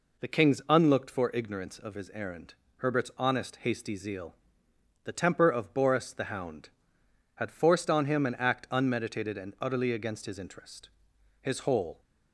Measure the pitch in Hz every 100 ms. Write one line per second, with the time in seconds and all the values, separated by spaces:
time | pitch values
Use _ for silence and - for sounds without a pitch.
0 | _ _ 127 - 156 127 - 156 160 135
1 | - - 120 120 107 98 87 - 110 101
2 | 95 107 98 85 - - _ _ 131 123
3 | - - 131 127 - - 123 110 - 98
4 | 101 95 85 _ _ _ _ _ _ _
5 | - - 175 170 165 120 101 131 135 131
6 | - - 98 104 87 78 - _ _ _
7 | _ _ _ - 113 - 156 175 - 156
8 | 139 151 135 120 127 127 - 127 131 120
9 | 113 120 107 98 95 - 131 127 123 117
10 | 110 107 - 98 90 - - - - _
11 | _ _ _ _ 139 123 - 120 82 73
12 | _ _ _